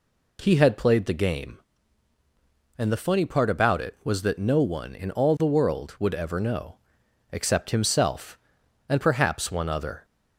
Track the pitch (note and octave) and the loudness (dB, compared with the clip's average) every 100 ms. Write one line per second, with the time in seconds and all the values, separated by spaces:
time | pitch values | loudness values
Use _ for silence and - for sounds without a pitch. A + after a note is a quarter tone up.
0 | _ _ _ - G3 D#3 D3 - A#2+ A#2 | _ _ _ -2 2 6 6 4 2 2
1 | G2 E2 F#2+ D2 C2+ - _ _ _ _ | 2 -2 -2 -2 -8 -16 _ _ _ _
2 | _ _ _ _ _ _ _ - A2 A2 | _ _ _ _ _ _ _ -4 -2 -2
3 | - G3 D#3+ D3 A2+ E2 A#2 F2 C#2+ _ | 0 0 0 0 0 2 2 2 -4 _
4 | - G2 G2+ - G2+ D3 A#2+ D#2+ B1 B1+ | -4 -2 -2 -2 0 2 0 -2 -8 -8
5 | F#2+ A#2 C#3+ D3+ D#3 D3+ A2+ C2+ C#2 - | -8 0 0 2 2 2 0 -2 -8 -4
6 | G2+ E2 E2+ E2+ A2 G#2+ - - _ _ | -2 -2 -4 -2 -2 -4 -8 -18 _ _
7 | _ _ _ - - F2+ - A2+ G#2+ - | _ _ _ -8 0 0 0 0 2 2
8 | F#2 - - - _ _ _ _ - C#3 | 0 -2 -14 -20 _ _ _ _ -2 0
9 | E3 B2+ G#2+ - - F2+ D#2+ D#2 D2 - | 2 2 0 0 -4 -2 -2 -2 -6 -10
10 | _ _ _ | _ _ _